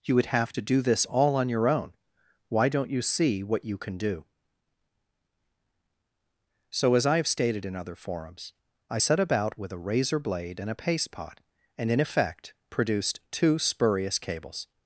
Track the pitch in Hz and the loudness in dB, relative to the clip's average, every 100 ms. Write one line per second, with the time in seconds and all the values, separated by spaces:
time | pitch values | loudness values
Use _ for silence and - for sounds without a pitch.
0 | - 123 - 120 117 - 104 131 127 110 | 4 2 4 0 0 -4 0 2 4 2
1 | - 123 143 139 127 117 117 147 80 _ | 2 2 4 2 0 2 2 2 -4 _
2 | _ _ _ _ _ 110 127 139 135 131 | _ _ _ _ _ 2 2 2 -2 -4
3 | - - 160 98 98 110 113 101 - 92 | -2 0 2 2 0 -2 -2 -6 -6 -4
4 | 107 85 - _ _ _ _ _ _ _ | -2 -4 -8 _ _ _ _ _ _ _
5 | _ _ _ _ _ _ _ _ _ _ | _ _ _ _ _ _ _ _ _ _
6 | _ _ _ _ _ _ _ - 127 123 | _ _ _ _ _ _ _ 0 4 4
7 | 135 160 160 - 120 107 95 92 90 85 | 4 2 0 0 0 -2 -6 -8 -8 -10
8 | - 85 80 90 - _ _ _ _ 113 | -8 -8 -8 -14 -18 _ _ _ _ -2
9 | - 160 185 117 107 - 95 92 90 117 | 2 2 2 2 0 -4 -10 -6 0 0
10 | 131 156 139 90 87 87 101 113 - 165 | 2 -2 -2 -4 -4 -6 -6 -4 -2 -2
11 | - - 80 - _ _ _ - 113 117 | -4 -8 -12 -14 _ _ _ -4 0 2
12 | 151 - 92 - - _ _ - 113 104 | 2 2 0 -4 -18 _ _ -2 0 0
13 | - - _ - 165 156 - - 117 98 | -2 -8 _ 0 2 2 -2 2 2 2
14 | 95 - - 82 - - - _ | -2 -4 -6 -8 -8 -14 -14 _